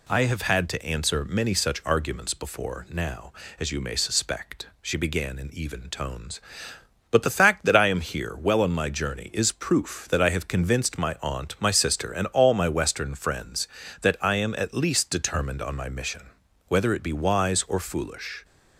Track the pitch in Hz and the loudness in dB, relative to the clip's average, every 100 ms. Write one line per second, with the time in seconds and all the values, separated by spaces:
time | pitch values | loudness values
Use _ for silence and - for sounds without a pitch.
0 | - 110 123 120 - 95 87 - 76 78 | 0 2 2 2 2 2 2 -4 -2 0
1 | - 76 73 98 113 95 80 76 - 80 | 2 0 0 0 2 0 0 -2 0 0
2 | 73 62 - - - - 62 64 - 85 | 0 -6 -6 -6 -8 -6 -8 -8 -8 -4
3 | 82 58 - - - - 78 71 64 60 | -4 -6 -14 -18 -20 -8 -4 -4 -4 -2
4 | - - - - - - - _ - 78 | 0 -2 -2 -8 -8 -14 -16 _ -6 -2
5 | 80 78 69 65 69 80 78 62 65 - | 0 -2 -4 -8 -10 -8 -8 -8 -10 -6
6 | 67 60 58 - - - - - _ _ | -6 -6 -12 -14 -14 -16 -16 -16 _ _
7 | _ 117 - - 196 196 - 104 104 90 | _ 2 2 6 6 6 6 6 6 2
8 | 80 76 58 57 82 110 95 85 76 71 | -2 -4 -6 -2 2 4 4 2 0 -2
9 | 76 65 - - 113 - - 175 - - | -4 -4 -6 0 0 0 2 2 2 -12
10 | - 90 90 - - 92 87 123 123 - | 0 4 4 2 0 0 2 2 0 -2
11 | 80 80 78 65 69 - 104 101 - - | -4 -2 -4 -4 -6 -2 2 2 2 -2
12 | - 80 104 131 127 110 85 78 78 - | -4 -4 0 6 6 6 2 2 0 -2
13 | 71 69 78 65 57 64 - - - - | -6 -4 -4 -4 -6 -6 -6 -8 -18 0
14 | 98 95 98 101 107 - 92 120 165 127 | 0 2 0 2 0 -2 -4 -2 0 0
15 | - 87 - 76 69 65 62 69 65 65 | 0 -4 -2 -2 -4 -4 -6 -6 -6 -6
16 | - - - _ _ _ _ 90 113 92 | -8 -10 -16 _ _ _ _ 0 2 -2
17 | 85 76 90 101 95 92 - 95 - 76 | -2 -2 2 2 2 0 0 -2 -2 -6
18 | 58 - - - - _ _ | -6 -10 -12 -14 -16 _ _